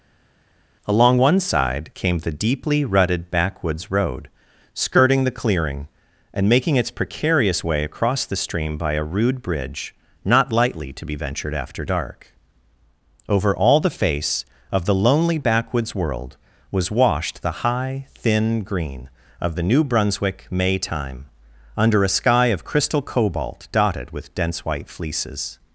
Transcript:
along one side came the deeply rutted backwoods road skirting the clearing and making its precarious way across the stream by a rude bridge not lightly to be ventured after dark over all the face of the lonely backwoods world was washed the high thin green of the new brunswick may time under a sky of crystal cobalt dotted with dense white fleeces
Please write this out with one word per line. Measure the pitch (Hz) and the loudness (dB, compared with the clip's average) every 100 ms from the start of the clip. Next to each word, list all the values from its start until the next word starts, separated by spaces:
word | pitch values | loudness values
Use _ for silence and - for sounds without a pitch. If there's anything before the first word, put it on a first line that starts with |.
| _ _ _ _ _ _ _ _ - | _ _ _ _ _ _ _ _ 0
along | 104 120 127 | 4 6 6
one | 131 190 | 4 4
side | 185 76 65 67 80 | 2 0 0 -2 -8
came | - 95 87 | -4 0 0
the | - | -2
deeply | 73 110 131 151 147 131 | -2 0 0 0 0 2
rutted | 95 92 87 85 | 4 4 0 0
backwoods | 87 90 - 85 78 - | 0 0 -2 -4 -4 -2
road | 98 87 65 - _ _ _ _ | 0 0 -4 -12 _ _ _ _
skirting | - - 135 131 135 | -8 0 4 6 4
the | 131 | 2
clearing | - 123 90 78 69 71 _ _ _ _ | 0 2 2 2 -4 -8 _ _ _ _
and | - 98 | 0 4
making | 123 165 139 | 4 4 0
its | 117 | 0
precarious | - - - 156 160 104 87 | -4 -6 -2 0 2 2 0
way | 82 76 | -2 -2
across | 76 - 117 135 - | -2 -2 -2 -2 -4
the | 95 | -6
stream | - 85 78 76 | -4 -4 -4 -2
by | 78 | -2
a | 76 | -2
rude | 78 92 120 131 | -2 0 0 -2
bridge | 95 78 67 69 - _ _ _ | -4 -4 -4 -8 -12 _ _ _
not | 92 123 131 | 0 2 2
lightly | 117 123 82 69 | 0 0 -2 -10
to | 65 76 | -10 -8
be | 73 | -6
ventured | 71 67 76 | -6 -6 -4
after | 73 60 - | -6 -6 -8
dark | 73 90 64 - - _ _ _ _ _ _ _ _ _ - | -4 -4 -4 -12 -20 _ _ _ _ _ _ _ _ _ 0
over | 101 101 95 | 2 2 2
all | 104 151 | 4 4
the | 160 | 2
face | - 90 73 - - - _ _ | 0 0 0 -4 -6 -10 _ _
of | 95 90 | -2 2
the | 95 | 4
lonely | 110 147 170 165 | 4 4 2 0
backwoods | 127 113 117 120 113 101 | 0 0 0 -2 -2 -2
world | 80 60 64 - _ _ _ | -2 -4 -8 -14 _ _ _
was | 95 87 | -2 0
washed | 107 127 76 - - | 2 2 2 -4 -6
the | 85 - | -6 -2
high | 120 123 131 135 135 - | -2 -2 -4 -6 -10 -4
thin | 117 107 110 113 | 0 2 2 -2
green | 95 95 78 65 64 _ _ - | -2 -2 -2 -6 -14 _ _ -6
of | 87 80 | -4 0
the | |
new | 85 135 | 2 2
brunswick | 147 117 104 - 98 - - | 4 2 2 0 -4 -4 -6
may | 90 92 95 | -2 0 0
time | - 78 67 65 67 _ - - - - | -2 -6 -6 -10 -16 _ -20 -20 -12 0
under | 113 107 | 2 4
a | 98 | 2
sky | - 131 120 123 | 0 0 2 2
of | 95 | 0
crystal | - 147 - 147 | -2 -2 0 -2
cobalt | 139 127 107 78 60 - - | -2 0 0 -2 -6 -10 -4
dotted | 110 104 76 64 | 0 0 -2 -8
with | 78 - | -10 -8
dense | - 85 - - | -4 -2 -2 -4
white | 76 - | -6 -6
fleeces | - 82 - 78 73 - - _ | -8 -6 -6 -8 -8 -12 -14 _